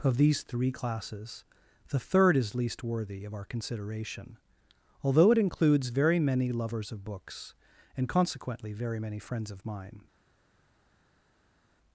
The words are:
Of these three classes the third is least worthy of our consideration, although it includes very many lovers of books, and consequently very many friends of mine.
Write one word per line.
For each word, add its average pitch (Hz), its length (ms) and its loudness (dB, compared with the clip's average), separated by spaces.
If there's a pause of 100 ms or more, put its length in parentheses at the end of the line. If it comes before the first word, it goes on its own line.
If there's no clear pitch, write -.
Of 127 140 2
these 147 240 4
three 123 300 -2
classes 113 720 -8 (460)
the 139 100 -2
third 185 360 4
is 120 200 2
least 123 280 -4
worthy 107 400 -6
of 104 120 -10
our 101 100 -10
consideration, 110 920 -8 (640)
although 151 280 8
it 233 60 6
includes 151 520 4
very 147 300 2
many 127 320 0
lovers 117 400 -4
of 104 120 -10
books, - 500 -12 (420)
and 127 140 -2
consequently 120 640 -2
very 113 260 -4
many 107 200 -6
friends 110 320 -6
of 95 120 -16
mine. 104 380 -10 (1900)